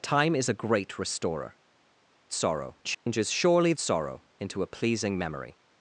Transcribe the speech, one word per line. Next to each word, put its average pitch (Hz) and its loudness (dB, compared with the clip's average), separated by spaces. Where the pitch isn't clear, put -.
Time 151 4
is 131 2
a 110 2
great 107 0
restorer, 80 -4
sorrow 76 -2
changes 113 -2
surely 175 4
sorrow 76 -2
into 98 -6
a 87 0
pleasing 110 0
memory. 73 -6